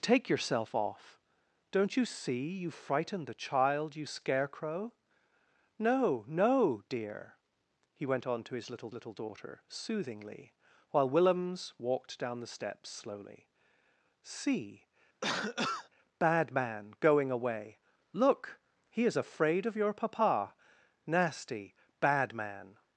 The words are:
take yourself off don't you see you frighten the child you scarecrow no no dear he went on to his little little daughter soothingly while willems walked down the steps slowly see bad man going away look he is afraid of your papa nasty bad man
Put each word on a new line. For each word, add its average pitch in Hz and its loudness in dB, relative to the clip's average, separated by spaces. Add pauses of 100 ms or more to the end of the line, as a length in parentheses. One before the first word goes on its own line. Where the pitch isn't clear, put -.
take - 4
yourself 123 -2
off 104 -6 (520)
don't 196 2
you 254 2
see 131 -6
you 180 -6
frighten 156 -4
the 117 -10
child 143 0
you 151 -8
scarecrow 156 -4 (840)
no 220 2
no 175 4
dear 110 -8 (600)
he 151 -6
went 131 0
on 120 -2
to - -10
his 120 -8
little 120 -10
little 117 -12
daughter - -12
soothingly 117 -8 (380)
while 139 4
willems 180 2
walked 123 -4
down 120 -6
the 117 -10
steps - -10
slowly 104 -14 (760)
see 117 -4 (1300)
bad 160 6
man 110 -2
going 147 6
away 113 -4 (340)
look - 2 (320)
he 233 0
is 165 2
afraid 160 0
of 220 -4
your 208 0
papa 175 0 (540)
nasty 147 -2 (260)
bad 139 4
man 101 -10 (200)